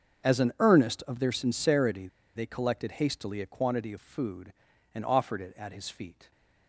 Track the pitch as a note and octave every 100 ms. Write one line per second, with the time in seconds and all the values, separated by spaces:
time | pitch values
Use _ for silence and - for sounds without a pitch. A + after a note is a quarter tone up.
0 | _ _ C3 B2+ B2 - A3+ F3 A2+ -
1 | - A#2+ B2+ - B2+ - - C#3+ B2 F#2+
2 | F#2 _ _ - A2+ - B2 A#2+ A2 -
3 | D3 - G#2 G2+ F#2+ - B2+ B2 A2 G2+
4 | _ - A#2 F2+ F#2 _ _ _ _ A2+
5 | - C3 - G2+ F#2 - G#2 F#2+ - -
6 | F2+ - - _ _ _